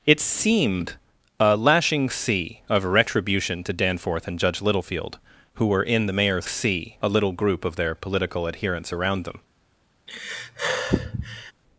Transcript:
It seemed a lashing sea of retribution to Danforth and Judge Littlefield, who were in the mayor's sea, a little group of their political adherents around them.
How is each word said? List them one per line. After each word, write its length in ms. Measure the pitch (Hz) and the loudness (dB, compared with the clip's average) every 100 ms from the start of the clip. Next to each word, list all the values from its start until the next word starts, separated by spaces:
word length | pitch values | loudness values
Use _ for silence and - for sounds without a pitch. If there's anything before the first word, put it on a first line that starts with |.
It 140 | - 151 | 6 4
seemed 760 | - - 214 226 127 92 82 - _ _ _ _ | 4 0 2 4 2 0 -4 -10 _ _ _ _
a 160 | 107 | 4
lashing 540 | 107 123 165 160 151 131 | 6 6 4 4 0 0
sea 520 | - - 98 80 - - | -2 -2 0 -2 -10 0
of 180 | 104 | 0
retribution 760 | 95 101 117 110 95 98 - 87 | 4 4 4 0 0 -2 -2 -6
to 100 | 87 | -6
Danforth 540 | 90 95 92 - 82 - | -2 0 0 -2 -4 -4
and 120 | 87 | 0
Judge 200 | 92 87 | 0 2
Littlefield, 600 | 101 98 - 85 - - _ - _ | 0 0 -2 -6 -6 -12 _ -20 _
who 120 | - 110 | -2 2
were 160 | 95 | 2
in 240 | - 113 104 | 2 2 2
the 60 | |
mayor's 340 | 95 101 92 | 2 2 0
sea, 520 | - - 117 90 - - | -4 -4 -2 -2 -6 -6
a 60 | 104 | 0
little 240 | 104 101 | 2 0
group 320 | 87 104 90 | 0 0 0
of 140 | 92 80 | -2 -2
their 180 | 82 | -4
political 540 | 80 95 95 92 90 85 | -4 -4 -2 -2 -2 -4
adherents 420 | 82 101 87 82 | -4 -4 -4 -6
around 320 | 87 92 95 | -2 -2 -2
them. 160 | 85 - _ _ _ _ _ _ - - - - - - 494 508 - - - - - - - _ _ | -6 -12 _ _ _ _ _ _ -20 -16 -12 -14 -14 -8 -4 -2 0 -2 -2 -8 -8 -14 -18 _ _